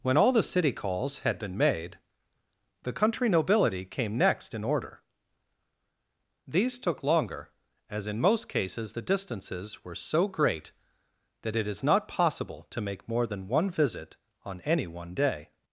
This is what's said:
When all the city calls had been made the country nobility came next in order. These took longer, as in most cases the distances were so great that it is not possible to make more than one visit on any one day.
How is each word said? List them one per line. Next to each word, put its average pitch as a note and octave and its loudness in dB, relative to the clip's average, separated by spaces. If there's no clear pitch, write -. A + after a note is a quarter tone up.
When C3 2
all G#3 6
the B3 4
city D#3+ 2
calls G2+ -4
had A2 0
been F#2+ -6
made F#2+ 0
the B2 -4
country A3+ 0
nobility D#3 2
came A2 -4
next D#3 0
in G#2+ -4
order. C3 -4
These G3+ 0
took - -2
longer, A#2 0
as G#2 -4
in G#2 -2
most G3+ 2
cases A#2 -2
the A#2 -4
distances G#2 -4
were F2 -10
so F3 0
great A2+ -2
that A2 -2
it G#2+ 0
is G#2 -4
not F3 2
possible F2 0
to - -4
make G2+ -4
more A#2 2
than F#2+ -6
one D#3+ 2
visit G#2 0
on F#2 -6
any D3+ 0
one E2+ -8
day. G2+ 0